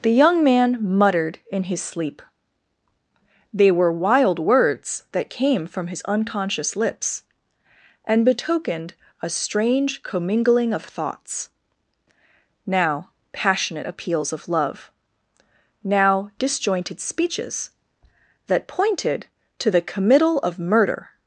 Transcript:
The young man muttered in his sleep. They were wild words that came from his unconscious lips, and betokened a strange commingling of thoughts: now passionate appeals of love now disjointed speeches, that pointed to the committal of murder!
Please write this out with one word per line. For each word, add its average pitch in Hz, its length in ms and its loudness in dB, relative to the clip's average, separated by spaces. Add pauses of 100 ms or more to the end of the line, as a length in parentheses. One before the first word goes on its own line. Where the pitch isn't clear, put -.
The 226 100 2
young 311 320 6
man 247 380 4
muttered 185 580 2 (120)
in 190 140 -4
his 180 160 -4
sleep. - 420 -6 (1300)
They 202 160 6
were 175 220 4
wild 190 480 2
words 175 720 0
that - 180 -4
came 233 380 -2
from 175 200 -8
his 185 200 -10
unconscious 202 680 -4
lips, - 480 -4 (840)
and 226 200 2
betokened 247 680 -2 (260)
a 175 80 -4
strange 254 720 -2
commingling 226 720 0
of 180 100 -4
thoughts: - 680 -8 (1160)
now 175 440 -2 (240)
passionate 185 540 -2
appeals 165 460 -4
of - 160 -10
love 160 440 -4 (920)
now 196 560 2
disjointed 190 640 -2
speeches, - 680 -6 (760)
that - 220 0
pointed 359 580 -2 (320)
to 208 140 0
the 175 100 2
committal 285 580 2
of 175 200 -4
murder! 185 500 0 (180)